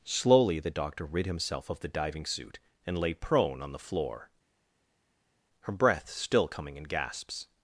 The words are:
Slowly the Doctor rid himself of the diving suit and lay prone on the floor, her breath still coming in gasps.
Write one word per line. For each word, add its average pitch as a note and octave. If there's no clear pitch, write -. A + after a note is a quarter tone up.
Slowly B2
the D#2+
Doctor D#2
rid E2+
himself -
of -
the -
diving D#2
suit -
and F2+
lay E2+
prone D#2
on C#2
the C#2
floor, C#2
her -
breath G2+
still -
coming C#2+
in D2
gasps. -